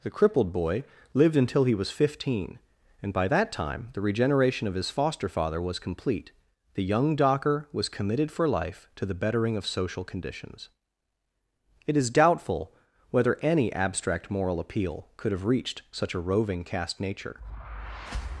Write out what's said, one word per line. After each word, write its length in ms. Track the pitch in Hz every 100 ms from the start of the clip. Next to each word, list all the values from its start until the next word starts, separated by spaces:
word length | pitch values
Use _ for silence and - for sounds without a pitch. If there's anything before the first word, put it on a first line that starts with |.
The 100 | -
crippled 400 | - 208 151 98
boy 320 | 90 82 104 143 - -
lived 220 | 123 165
until 280 | 151 123 143
he 120 | 127
was 160 | 104 98
fifteen 680 | - 147 - - 113 82 - _ _ _ _
and 120 | 101
by 140 | 95 92
that 240 | 165 226
time 380 | - 78 - 117
the 80 | 101
regeneration 680 | 104 101 127 139 131 - 110
of 80 |
his 160 | 90 -
foster 360 | - 151 151 98
father 340 | - 80 80
was 180 | 87 87
complete, 520 | - - 143 92 - _ _ _ _
the 80 | -
young 320 | 92 107 147
docker 520 | 147 139 139 147 147 147
was 160 | - 101
committed 420 | - 101 120 151
for 160 | - 165
life 400 | 95 82 - -
to 100 | -
the 100 | 95
bettering 420 | 90 104 117 113 107
of 80 |
social 380 | - - 92 -
conditions. 680 | 92 95 73 - - - - _ _ _ _ _ _ _ _ _ _ _ -
It 100 | 147
is 120 | 120
doubtful 640 | 135 160 170 - 82 82 _ _ _ _
whether 280 | 127 120 -
any 320 | 147 165 113
abstract 580 | - 95 - - 87 -
moral 280 | 98 92 85
appeal 500 | 82 113 90 78 - -
could 140 | 113
have 140 | 95
reached 360 | 98 127 - - _
such 220 | - 101
a 60 | 92
roving 440 | 85 98 107 90
caste 360 | 82 92 85 -
nature. 420 | 98 101 - - - - - - - - - - - -